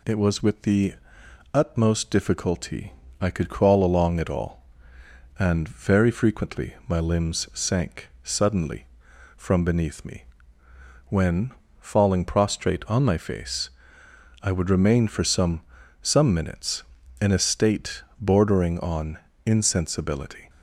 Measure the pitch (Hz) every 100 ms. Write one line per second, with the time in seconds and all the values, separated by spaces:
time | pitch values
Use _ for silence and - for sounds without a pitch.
0 | - 107 101 101 107 - - 101 98 -
1 | - - - - - 139 156 - 110 110
2 | - 101 - 90 98 85 - 58 - -
3 | - - 90 - 87 - 101 101 92 90
4 | 85 85 78 69 52 - - - - -
5 | - - - - 92 82 78 - - 98
6 | 117 - 110 - 87 - - - - 82
7 | 82 85 82 82 - - - 92 - -
8 | - - - - 104 104 78 53 - -
9 | - - - - - 90 87 85 80 -
10 | - - - - - _ _ - - -
11 | - 101 92 85 123 - _ - - 107
12 | 101 92 87 104 101 - 95 85 - 113
13 | 139 85 - - - - - - - -
14 | - - - - 101 92 90 92 98 120
15 | 110 - 87 - 87 82 - - - _
16 | - - 151 82 76 - - - - -
17 | - - 101 92 - - 110 107 - -
18 | - - 98 98 104 98 87 85 87 80
19 | 78 80 _ _ - 110 104 95 80 -
20 | 80 71 - - - -